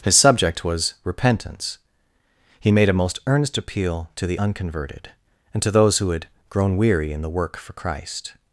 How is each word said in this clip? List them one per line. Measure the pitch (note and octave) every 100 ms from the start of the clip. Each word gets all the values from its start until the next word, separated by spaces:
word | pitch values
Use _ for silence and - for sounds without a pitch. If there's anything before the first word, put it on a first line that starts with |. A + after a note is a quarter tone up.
His | G#3 -
subject | C#3 B2 E2+ -
was | F2 E2 - -
Repentance, | F#2 - B2+ A2 - - - - _ _ _ _ _ _ _ _
he | G#2+
made | G#2 G2+
a |
most | F#2 F2+ -
earnest | - C#3+ D3 -
appeal | - G#2+ F2+ E2+ D#2+
to | - F2+
the | F2+
unconverted | G#2 - F2+ D#2+ C#2+ - - _ _ _ _
and | A2
to | G#2+
those | G#2+ G#2+ -
who | F#2+
had | E2 - _ _
grown | G2 G2 F#2
weary | A2+ E2+ D2+
in | D2+
the | D#2+
work | F2 E2 -
for | -
Christ. | - F2+ D2 - - - _ _